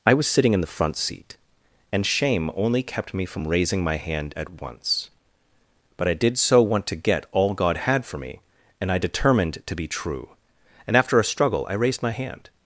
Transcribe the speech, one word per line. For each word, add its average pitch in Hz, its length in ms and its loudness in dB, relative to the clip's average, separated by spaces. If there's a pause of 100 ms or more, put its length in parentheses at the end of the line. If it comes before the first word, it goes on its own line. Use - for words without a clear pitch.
I 117 120 6
was 147 120 0
sitting 127 260 4
in 95 80 2
the 82 60 -2
front - 300 -2
seat, - 400 -10 (540)
and 101 140 0
shame 101 500 0
only 117 260 0
kept - 320 -8
me 95 120 -4
from 82 220 -8
raising 87 360 0
my 78 140 0
hand 76 360 -6
at 80 280 -10
once. - 480 -6 (880)
But 90 100 0
I 87 60 2
did 117 260 2
so 123 220 6
want 104 260 0
to - 80 -4
get 82 380 0
all 101 200 2
God 87 260 2
had 131 260 0
for - 120 -10
me, 65 220 -10 (400)
and 92 140 0
I 92 40 2
determined 92 680 2
to - 100 -6
be 78 140 -6
true; 69 400 -6 (580)
and 104 80 0
after 123 240 4
a 104 60 4
struggle 101 440 0
I 92 40 -4
raised 120 280 -2
my 117 100 -2
hand. 120 420 -8 (140)